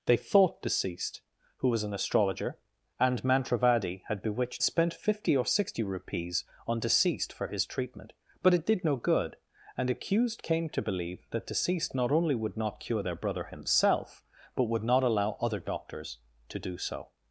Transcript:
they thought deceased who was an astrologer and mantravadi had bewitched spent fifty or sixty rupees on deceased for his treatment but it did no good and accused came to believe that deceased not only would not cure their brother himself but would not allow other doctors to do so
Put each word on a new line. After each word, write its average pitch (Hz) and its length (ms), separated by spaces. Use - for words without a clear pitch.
they 117 100
thought - 440
deceased - 600
who 131 120
was 113 140
an 104 100
astrologer 101 640
and 127 240
mantravadi 120 840
had 104 160
bewitched 113 400
spent 170 320
fifty 190 420
or 123 100
sixty - 360
rupees 90 640
on 117 140
deceased 151 520
for 95 160
his 98 180
treatment 123 460
but 175 120
it 165 120
did - 180
no 143 120
good 117 400
and 127 140
accused 220 520
came 165 280
to 123 120
believe 92 480
that 113 160
deceased - 460
not 123 180
only 160 240
would 107 220
not 110 220
cure 110 240
their 90 120
brother 90 300
himself - 760
but 127 100
would 110 180
not 123 200
allow 107 360
other 110 200
doctors 85 580
to 101 100
do 90 180
so 69 320